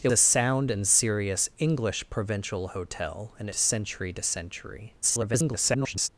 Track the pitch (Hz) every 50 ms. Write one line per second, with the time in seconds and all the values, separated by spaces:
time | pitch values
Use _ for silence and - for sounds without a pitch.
0 | - 131 98 90 - - - 131 120 127 131 135 139 127 110 98 101 98 - -
1 | 127 113 104 107 101 98 95 - - - - - 156 156 160 135 113 101 - -
2 | - - - 117 104 107 110 101 98 - 107 92 92 92 - 98 90 - - -
3 | 87 78 78 92 107 110 - - 107 101 95 - - - 123 110 104 - - -
4 | 101 90 - - - - - 92 85 - - - - - - - 104 110 - -
5 | - - - 117 113 104 120 117 165 147 147 - - - - 135 135 - - 92
6 | - - _